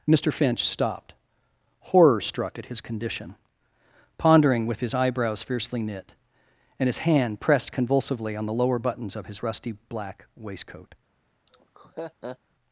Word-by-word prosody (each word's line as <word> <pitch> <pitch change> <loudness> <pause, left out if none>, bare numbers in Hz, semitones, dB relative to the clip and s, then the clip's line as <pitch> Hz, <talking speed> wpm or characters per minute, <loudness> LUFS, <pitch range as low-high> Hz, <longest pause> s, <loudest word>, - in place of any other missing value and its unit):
Mister 155 0 +4
Finch 130 -6 +1
stopped, - - -2 0.7
horror 155 - +6
struck - - -2
at - - -10
his 120 -3 -3
condition; 115 0 -7 0.8
pondering 145 -8 +6
with 115 -2 -4
his 120 -3 -3
eyebrows 125 -4 0
fiercely 125 -1 -3
knit, 100 -3 -9 0.6
and 130 - +2
his 125 - 0
hand 130 -10 +2
pressed 145 -2 +2
convulsively 125 -4 -1
on 110 0 -5
the 110 - -4
lower 125 +1 +1
buttons 115 -4 -5
of 105 -5 -9
his 105 +2 -12
rusty 115 0 -4 0.2
black 100 -3 -9
waistcoat. 100 -5 -11
120 Hz, 130 wpm, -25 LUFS, 110-130 Hz, 0.8 s, horror